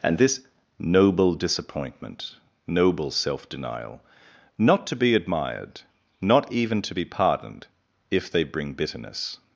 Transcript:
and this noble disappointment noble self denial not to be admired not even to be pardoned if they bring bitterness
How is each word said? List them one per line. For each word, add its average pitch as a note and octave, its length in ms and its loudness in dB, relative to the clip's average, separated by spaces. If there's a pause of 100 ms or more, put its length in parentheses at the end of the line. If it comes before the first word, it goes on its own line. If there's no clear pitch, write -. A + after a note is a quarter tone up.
and E2 140 2
this C3 240 4 (380)
noble F#2 560 4
disappointment - 1000 -8 (280)
noble E2+ 460 2
self - 360 -4
denial A#1 540 -10 (560)
not D#3+ 300 4
to - 80 -6
be B2 180 2
admired D2+ 680 -4 (380)
not A#2 320 4
even A2+ 300 0
to - 140 -10
be F2 100 -2
pardoned C2 640 -2 (420)
if F#2 220 -2
they E2+ 120 2
bring C#2+ 300 -6
bitterness - 640 -8 (180)